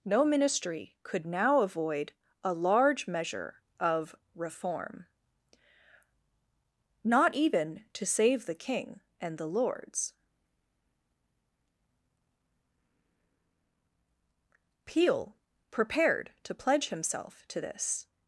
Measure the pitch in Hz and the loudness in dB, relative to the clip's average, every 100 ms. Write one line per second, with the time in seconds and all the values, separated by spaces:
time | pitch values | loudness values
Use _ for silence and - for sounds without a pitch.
0 | 196 214 302 294 277 - 180 160 - _ | 2 2 4 4 2 0 -4 -8 -12 _
1 | - 190 160 175 233 285 196 165 160 147 | -6 -6 -2 0 4 4 2 0 -2 -2
2 | 151 _ _ _ 190 170 180 214 277 269 | -4 _ _ _ -4 0 4 6 4 2
3 | - 175 165 98 82 - _ _ 175 160 | -4 -4 -4 -6 -10 -14 _ _ 0 0
4 | 156 - _ 170 165 - 185 165 - - | -4 -16 _ -10 -10 -6 -6 -6 -8 -12
5 | 180 _ _ _ _ _ _ _ _ - | -20 _ _ _ _ _ _ _ _ -20
6 | _ _ _ _ _ _ _ _ _ _ | _ _ _ _ _ _ _ _ _ _
7 | 220 233 330 269 311 190 156 160 - - | 2 4 4 4 2 2 -2 -6 -14 -8
8 | 196 - 226 262 214 160 - 226 - - | -2 4 4 4 -4 -8 -4 -6 -6 -14
9 | _ _ 175 160 160 196 233 - - - | _ _ -10 -6 -4 0 0 -2 -8 -6
10 | - _ _ _ _ _ _ _ _ _ | -6 _ _ _ _ _ _ _ _ _
11 | _ _ _ _ _ _ _ _ _ _ | _ _ _ _ _ _ _ _ _ _
12 | _ _ _ _ _ _ _ _ _ _ | _ _ _ _ _ _ _ _ _ _
13 | _ _ _ _ _ _ _ _ _ _ | _ _ _ _ _ _ _ _ _ _
14 | _ _ _ _ _ _ _ _ - 311 | _ _ _ _ _ _ _ _ -4 2
15 | 339 139 202 _ _ _ _ - 220 294 | 2 2 -4 _ _ _ _ -4 -2 2
16 | 320 151 - _ - - - 294 - 165 | 2 2 -6 _ -14 -4 0 0 0 -4
17 | 160 - - - - 170 - - - - | -4 -6 -10 -18 -10 -8 -8 -8 -6 -6
18 | - _ | -10 _